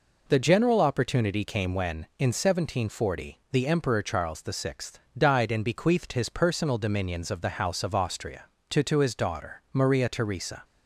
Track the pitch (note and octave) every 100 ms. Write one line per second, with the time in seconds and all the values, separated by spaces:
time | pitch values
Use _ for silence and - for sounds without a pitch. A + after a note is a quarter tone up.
0 | _ _ _ C#3 C3 F#3+ B3 A3+ D3+ -
1 | B2+ B2 G#2+ G2+ G2+ G#2+ F#2 F#2 F2+ D#2+
2 | D#2+ _ C3+ - G3 F3+ D#3+ C3 G#2+ -
3 | G#2+ E2 C#2+ - _ C3 B2+ E3+ C#3 A2
4 | - G2 E2 D#2+ - - E2+ - - -
5 | _ A#2+ C#3+ C3+ A#2 A2 G#2+ - E3 F3
6 | - B2+ A2+ - F3 - D#3 A#2+ G#2+ G2+
7 | F#2 F2 F2 F#2 F#2+ - F#2 E2+ F#2+ G2
8 | F2 - - C2 - _ _ D#3 C3+ D3+
9 | C3+ - G2+ D#2 - - _ C3+ C3+ C3+
10 | B2 - G#2+ F2+ - - - _